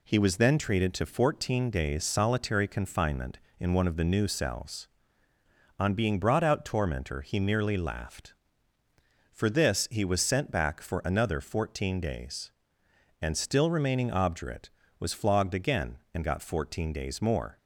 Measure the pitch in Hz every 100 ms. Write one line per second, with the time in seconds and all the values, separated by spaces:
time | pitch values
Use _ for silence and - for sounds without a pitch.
0 | - 110 101 90 117 151 - 95 92 -
1 | - - 127 - - 127 123 101 76 73
2 | - - 107 127 - 104 101 - 95 -
3 | 80 67 64 - _ _ 87 92 90 80
4 | 82 98 101 - 67 60 - - - _
5 | _ _ _ _ _ _ _ - 101 98
6 | 110 101 104 151 160 139 - 110 95 67
7 | 65 65 67 107 98 107 104 98 82 58
8 | 58 - - _ _ _ _ _ _ _
9 | _ _ _ - 113 127 147 98 - 110
10 | 95 90 - 127 147 87 76 - - 92
11 | - 98 117 73 - 110 110 - 98 92
12 | 78 60 65 - - _ _ _ _ _
13 | _ _ 78 78 - 135 160 165 139 127
14 | 120 95 92 82 64 58 - _ _ _
15 | 85 - 107 101 95 92 95 120 64 64
16 | _ 85 78 71 - 82 73 - 80 76
17 | 67 - 107 107 53 -